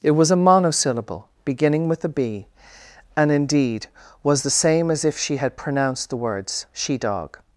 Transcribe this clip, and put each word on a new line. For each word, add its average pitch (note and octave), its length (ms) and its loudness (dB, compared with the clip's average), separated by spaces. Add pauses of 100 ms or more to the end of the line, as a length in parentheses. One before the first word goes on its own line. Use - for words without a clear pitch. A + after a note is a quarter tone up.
It D3+ 80 2
was D#3 200 4
a F#3 40 6
monosyllable D#3+ 920 2 (180)
beginning D3+ 420 2
with D#3+ 160 -2
a G#3 60 -4
b, A2+ 380 -6 (680)
and D3+ 160 2
indeed C#3 560 0 (360)
was C#3+ 200 2
the C#3+ 100 -4
same E3 400 2
as D3+ 120 -2
if D3+ 140 0
she - 200 -4
had C3 200 -4
pronounced C3+ 540 -4
the C3 60 -6
words, G#2+ 560 -6
she - 260 -6
dog. G2 420 -6 (160)